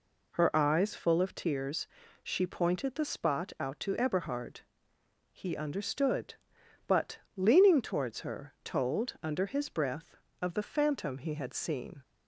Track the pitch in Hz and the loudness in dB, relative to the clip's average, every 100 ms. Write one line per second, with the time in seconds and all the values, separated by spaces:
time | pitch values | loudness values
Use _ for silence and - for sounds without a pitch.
0 | _ _ _ - 170 - 147 156 208 - | _ _ _ 0 2 4 2 2 0 -2
1 | 170 165 190 - 170 135 135 165 - - | 0 2 0 -2 -4 -2 -4 -6 -10 -16
2 | - - - - 180 - 170 180 269 - | -20 -18 -10 -4 -4 0 0 2 -2 -2
3 | 302 - 160 139 180 - 135 143 - - | -4 -2 0 0 -4 -4 -6 -4 -4 -2
4 | 254 185 160 123 120 - _ _ _ _ | 0 0 -2 -6 -6 -14 _ _ _ _
5 | _ _ _ - 185 - 147 165 - - | _ _ _ -10 -6 -4 -4 -4 -6 0
6 | 277 143 - - _ _ - _ - 185 | 0 0 -4 -18 _ _ -20 _ 0 0
7 | - - _ - 190 311 392 311 - 170 | 0 -12 _ 0 6 8 8 6 2 -2
8 | 127 - 147 113 143 _ - 156 127 160 | -2 -4 -6 -6 -8 _ -4 0 2 0
9 | 247 - 160 151 190 285 285 - 135 143 | -2 -4 -4 -2 -2 -2 -4 -2 -2 -4
10 | - - _ _ 180 170 208 - 294 285 | -10 -20 _ _ -4 -4 -4 0 0 0
11 | 156 131 151 147 151 - - 139 - - | -4 -4 -6 -4 -6 -6 -4 -4 -4 -12
12 | - _ | -20 _